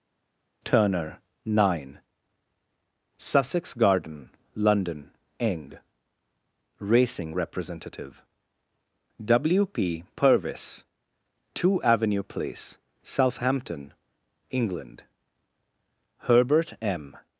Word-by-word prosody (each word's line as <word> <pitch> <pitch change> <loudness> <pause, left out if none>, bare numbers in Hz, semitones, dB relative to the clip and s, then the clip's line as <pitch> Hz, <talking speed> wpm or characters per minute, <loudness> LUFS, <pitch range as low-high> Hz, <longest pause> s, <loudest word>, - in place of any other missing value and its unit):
Turner, 95 -7 +1 0.3
nine 95 -10 +1 1.2
Sussex 145 +5 +1
Garden, 90 - +1 0.2
London, 95 -8 0 0.3
Eng., 90 - -3 1.0
Racing 105 -7 +2
Representative. 90 -1 -7 1.0
W 155 - +3
P 90 - -3
Purvis, - - +2 0.7
two 185 +1 +2
Avenue 110 -4 +3
Place, 100 - -6 0.2
Southampton, 125 - -1 0.6
England. 90 - -4 1.2
Herbert 130 +8 +4
M. 85 -10 -4
105 Hz, 60 wpm, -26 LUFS, 85-125 Hz, 1.2 s, Herbert